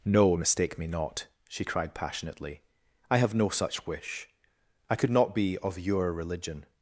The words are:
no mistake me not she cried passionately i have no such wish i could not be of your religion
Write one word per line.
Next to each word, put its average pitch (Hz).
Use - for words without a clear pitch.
no 101
mistake 85
me 82
not 82
she -
cried 82
passionately 76
i 123
have 117
no 110
such -
wish -
i 117
could 127
not 120
be 95
of 92
your 92
religion 82